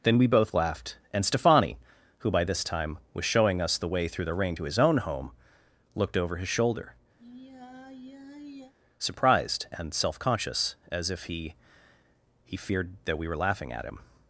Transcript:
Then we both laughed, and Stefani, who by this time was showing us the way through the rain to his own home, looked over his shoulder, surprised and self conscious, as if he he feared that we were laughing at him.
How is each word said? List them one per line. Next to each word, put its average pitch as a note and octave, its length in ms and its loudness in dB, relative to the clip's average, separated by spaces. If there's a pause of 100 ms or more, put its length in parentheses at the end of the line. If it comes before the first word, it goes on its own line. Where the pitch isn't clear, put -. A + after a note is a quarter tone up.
Then A#2 140 6
we B2+ 80 8
both A2+ 300 4
laughed, - 420 0 (160)
and G2+ 100 2
Stefani, C3+ 540 6 (420)
who A2 120 0
by F2 120 4
this F2 200 -2
time D#2 340 -4 (160)
was F2 100 -4
showing G2+ 380 4
us E2+ 160 0
the F2+ 100 -4
way F2 200 0
through E2+ 180 -4
the E2 80 -2
rain F2+ 220 0
to D#2+ 100 -6
his D2 160 -2
own D#3 180 6
home, C#2+ 340 -4 (640)
looked G2+ 220 -2
over F2 220 0
his F#2 100 -6
shoulder, - 480 0 (2000)
surprised - 720 0
and D#2+ 240 -8
self - 240 -4
conscious, - 560 -2 (160)
as F2 200 -4
if F2+ 140 -6
he E2 300 -8 (920)
he F2+ 120 -8
feared F#2 480 -2
that D#2+ 120 0
we E2 120 -4
were E2 80 -2
laughing D#2 360 -2
at A#1 120 -8
him. - 160 -10 (300)